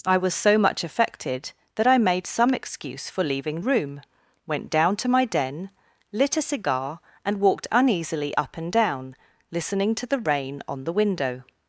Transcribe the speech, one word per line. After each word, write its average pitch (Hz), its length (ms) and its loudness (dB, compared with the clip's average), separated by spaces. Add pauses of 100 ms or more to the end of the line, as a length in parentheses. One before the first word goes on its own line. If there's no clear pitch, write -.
I 185 120 4
was 185 160 0
so 208 240 4
much - 260 2
affected - 680 -4 (240)
that 220 100 0
I 254 140 6
made 185 260 2
some 247 300 2
excuse - 540 -10
for - 140 -2
leaving 151 380 -2
room, 160 400 -2 (460)
went 147 220 -4
down 160 280 4
to - 120 -2
my 254 160 4
den, 156 440 -4 (440)
lit 262 240 2
a 320 40 0
cigar, 151 600 -2 (240)
and 202 160 -2
walked 196 300 2
uneasily 170 680 2
up - 180 -4
and 165 160 -6
down, 135 440 0 (340)
listening 196 460 0
to 240 100 -6
the 262 140 -2
rain 143 480 -2
on 135 160 -6
the 165 100 -4
window. 151 480 0 (260)